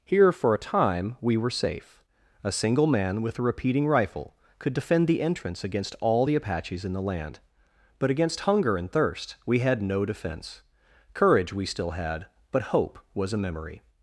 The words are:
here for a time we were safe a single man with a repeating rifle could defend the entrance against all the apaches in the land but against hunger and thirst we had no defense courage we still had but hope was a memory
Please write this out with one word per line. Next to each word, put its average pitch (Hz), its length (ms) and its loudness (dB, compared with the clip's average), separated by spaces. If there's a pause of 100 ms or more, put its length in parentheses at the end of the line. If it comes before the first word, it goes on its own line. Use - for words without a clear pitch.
here 190 280 6
for 123 220 2
a 104 60 4
time 107 640 0
we 117 160 2
were 117 120 0
safe - 540 -6 (380)
a 98 100 -2
single 123 340 2
man 104 360 0
with 113 160 -6
a 123 40 -4
repeating 127 440 0
rifle 117 500 0 (220)
could 135 160 -4
defend 165 340 2
the 165 140 2
entrance 151 420 -4
against 98 360 -6
all 113 260 2
the 147 100 0
apaches 92 500 -4
in 92 80 -4
the 95 100 -4
land 82 360 -6 (600)
but 135 120 0
against 160 300 0
hunger 185 360 2
and 90 140 -6
thirst - 540 -2
we 120 140 0
had 127 240 0
no 98 220 0
defense 90 580 -10 (500)
courage 95 400 4
we 98 140 -4
still 85 240 -4
had 82 360 -6 (240)
but 131 120 0
hope - 360 -2 (140)
was 95 200 -4
a 110 40 -2
memory 80 460 -6 (200)